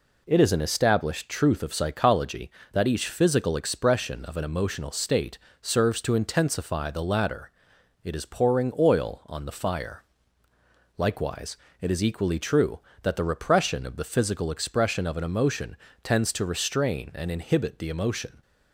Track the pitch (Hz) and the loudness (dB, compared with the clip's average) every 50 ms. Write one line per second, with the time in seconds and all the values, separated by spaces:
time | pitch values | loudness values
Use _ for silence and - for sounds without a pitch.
0 | _ _ _ _ _ - 156 170 - 92 92 80 78 - - - 127 113 107 90 | _ _ _ _ _ 2 6 6 6 6 6 2 0 0 0 4 4 6 4 4
1 | - 76 76 - - - - - 139 147 110 - 80 76 - - 82 78 - - | 2 -2 -4 -6 -10 -12 -2 2 4 4 4 2 -2 -6 -4 -2 -2 -2 0 2
2 | - 123 113 82 69 - - - 60 - _ - - _ - 98 104 131 120 104 | 4 4 4 4 0 -4 -6 -10 -12 -12 _ -20 -20 _ -2 0 2 2 0 0
3 | - - - - 170 180 143 123 - 87 80 73 - - - - - 120 127 117 | -2 -6 0 2 2 4 4 2 2 0 -2 -2 -4 -6 -6 0 2 2 2 2
4 | - - 67 - 65 - 76 82 76 76 78 90 101 98 - - 73 - - - | -2 -6 -8 -8 -10 -8 -6 -6 -4 -2 -2 -2 -2 -2 -4 -6 -8 -8 -6 -6
5 | - - 143 104 71 - - - _ - _ _ - - - 120 113 117 113 - | -2 0 0 0 0 -4 -10 -18 _ -20 _ _ -8 0 2 4 4 4 2 0
6 | - - 117 113 110 - - 165 160 147 - - - - 85 76 73 73 69 82 | 0 0 2 2 0 0 2 0 2 2 0 -4 -4 -4 -4 -4 -4 -4 -4 -4
7 | 82 90 101 110 107 - 64 - - - _ _ _ _ _ _ _ _ _ _ | -2 0 0 0 0 0 -4 -8 -12 -20 _ _ _ _ _ _ _ _ _ _
8 | _ 90 78 78 - _ - - 123 123 123 127 127 127 - - 165 160 113 82 | _ -8 -8 -8 -8 _ -2 2 2 4 4 2 0 -2 0 4 4 6 6 4
9 | 60 55 - - _ - 76 76 71 71 - - - 95 90 78 69 57 - - | 2 -4 -8 -12 _ -12 -10 -8 -8 -8 -8 -4 -2 -2 -2 -2 -6 -8 -12 -18
10 | _ _ _ _ _ _ _ _ _ _ _ _ _ _ _ _ _ _ _ - | _ _ _ _ _ _ _ _ _ _ _ _ _ _ _ _ _ _ _ 0
11 | 85 101 104 - 78 71 - - - - - _ _ _ _ _ - 90 92 85 | 0 0 0 -2 -6 -6 -6 -8 -12 -12 -14 _ _ _ _ _ -2 0 0 2
12 | 101 113 107 - 101 90 85 80 - - - 151 113 65 55 - _ - - - | 2 -2 0 0 0 0 0 -2 -2 2 2 2 2 2 -2 -10 _ -20 -20 -4
13 | - 95 90 - 85 82 82 - - - 160 185 - - - 67 64 64 67 69 | -4 -2 0 0 -2 -2 -2 -4 2 4 4 4 4 0 -4 -6 -6 -8 -8 -8
14 | 80 - - 123 113 98 101 - 90 80 78 - - - - 117 113 107 - - | -8 -2 0 0 0 0 -2 -2 -2 -4 -4 -6 -8 -4 0 0 0 0 0 -2
15 | 92 85 76 82 85 85 90 107 135 147 - - - 57 - _ - - _ _ | -2 -2 -2 -4 -4 -2 0 0 0 0 0 -2 -8 -10 -12 _ -20 -20 _ _
16 | _ - 117 110 110 - - - 104 87 87 - - - - 135 143 127 87 67 | _ 0 2 2 2 0 -2 -2 -2 -2 -2 -4 -4 -2 0 0 0 0 0 -4
17 | 62 - - - 80 87 85 85 - - 165 156 107 78 - _ 82 80 80 82 | -6 -10 -10 -6 -6 -4 -4 -6 0 0 0 0 0 -2 -6 _ -8 -6 -4 -2
18 | 95 120 117 - - - - - _ _ _ _ _ _ | -2 -2 -2 -4 -8 -12 -14 -20 _ _ _ _ _ _